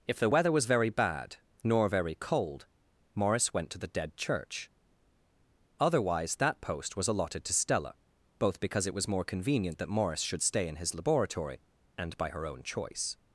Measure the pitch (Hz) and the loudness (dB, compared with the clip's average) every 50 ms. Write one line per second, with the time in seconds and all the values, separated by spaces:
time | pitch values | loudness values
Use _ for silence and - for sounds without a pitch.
0 | _ - 123 - 117 110 139 160 170 175 156 151 123 110 127 117 113 113 107 - | _ -4 0 2 4 6 6 6 6 6 4 4 4 4 4 4 4 2 2 2
1 | 113 92 80 69 62 - - - _ _ _ _ - 113 113 113 107 98 98 95 | 2 2 0 -4 -8 -10 -14 -20 _ _ _ _ 2 4 4 6 4 4 4 2
2 | 87 82 78 _ - - 170 143 98 78 71 67 - _ _ _ _ _ _ _ | 2 0 -4 _ -2 0 0 0 0 -2 -6 -12 -14 _ _ _ _ _ _ _
3 | _ _ _ 104 101 101 110 120 - - - 92 82 - - 90 - 82 - - | _ _ _ 0 2 2 4 2 2 0 0 -2 -4 -4 -8 -10 -10 -6 -4 -4
4 | 78 78 _ - - - 139 80 - _ - - - - _ _ _ _ _ _ | -4 -4 _ -8 -4 -2 -2 -2 -4 _ -12 -12 -12 -12 _ _ _ _ _ _
5 | _ _ _ _ _ _ _ _ _ _ _ _ _ _ _ _ 143 165 165 143 | _ _ _ _ _ _ _ _ _ _ _ _ _ _ _ _ 2 4 4 4
6 | 104 90 87 80 82 85 - - 135 147 - _ - - 85 71 - - - 101 | 4 2 2 0 0 -2 -2 0 0 0 0 _ -6 -6 -6 -4 -6 -8 -6 -2
7 | 92 - 110 98 85 78 - 80 - - - - - - 135 101 73 58 - _ | -2 0 0 0 -2 -2 -4 -10 -6 -2 -2 -2 0 2 0 0 0 -4 -12 _
8 | _ _ _ _ _ _ _ _ 120 101 - - - 95 - 107 90 98 - 98 | _ _ _ _ _ _ _ _ 2 2 2 0 -6 -2 -2 -2 -2 -2 -2 -4
9 | 92 - 101 92 90 - 104 92 92 127 147 120 95 87 78 - 87 73 101 110 | -2 0 0 -2 -2 -2 -4 -2 0 0 2 2 0 -2 -2 -6 -6 -2 0 0
10 | 104 87 78 - - - - 80 - - - 113 90 82 78 78 87 80 - 85 | 0 0 0 -2 -4 -4 -4 -2 -2 0 0 0 -2 -2 -4 -6 -6 -6 -6 -2
11 | - 151 160 139 104 - - 92 80 71 65 - _ _ _ _ _ _ _ - | 0 2 2 2 2 0 -2 -6 -6 -6 -8 -12 _ _ _ _ _ _ _ -8
12 | 87 82 - - 82 73 71 82 80 78 71 127 - - - 110 82 - - - | -8 -8 -4 -4 -4 -4 -4 -6 -6 -6 -8 -8 -10 -8 -6 -6 -6 -6 -8 -8
13 | - - - _ _ _ | -8 -8 -8 _ _ _